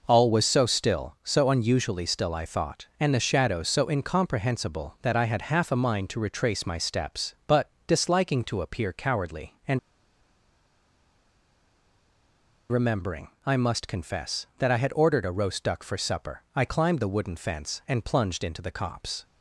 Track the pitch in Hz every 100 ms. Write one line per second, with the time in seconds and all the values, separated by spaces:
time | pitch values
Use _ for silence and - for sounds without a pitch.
0 | - 120 120 110 - 147 123 - 120 85
1 | 64 _ - 156 131 135 110 127 120 90
2 | 87 - 92 82 80 95 76 - - _
3 | 147 127 - 143 127 87 - - 127 143
4 | - 185 185 113 123 120 95 80 73 -
5 | 127 117 117 110 - 160 165 127 127 104
6 | 95 117 104 - 123 98 - 82 - 98
7 | 73 - - _ - 147 - _ - 165
8 | - 175 185 135 - 104 87 - 101 -
9 | 139 117 87 78 - _ - 135 _ _
10 | _ _ _ _ _ _ _ _ _ _
11 | _ _ _ _ _ _ _ _ _ _
12 | _ _ _ _ _ _ - 120 120 107
13 | 92 78 - _ - 131 120 113 - 98
14 | - 92 67 - - _ 131 120 135 -
15 | 160 147 92 92 98 - 107 - - 95
16 | - 87 - 65 _ 143 127 - 165 165
17 | 104 101 95 85 - 78 73 - - 123
18 | - 143 101 87 92 80 92 - 90 -
19 | - - - _